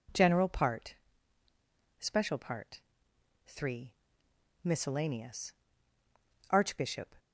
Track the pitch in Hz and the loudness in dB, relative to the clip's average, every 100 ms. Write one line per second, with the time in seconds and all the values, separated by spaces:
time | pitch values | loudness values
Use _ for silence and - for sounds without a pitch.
0 | - - 180 175 185 - 135 113 - - | -6 4 6 6 2 2 0 0 -12 -20
1 | _ _ _ _ _ _ _ _ _ _ | _ _ _ _ _ _ _ _ _ _
2 | - 214 208 139 - 117 - - _ _ | -2 -2 -2 -4 -6 -10 -10 -20 _ _
3 | _ _ _ _ - - 143 120 123 _ | _ _ _ _ -20 -6 -6 -6 -12 _
4 | _ _ _ _ _ _ 175 160 - 135 | _ _ _ _ _ _ -2 0 0 -2
5 | 156 117 120 - - _ _ _ _ _ | -2 -4 -8 -12 -14 _ _ _ _ _
6 | _ _ _ _ _ 196 202 - 135 - | _ _ _ _ _ 2 2 -4 -6 -6
7 | - - _ | -10 -16 _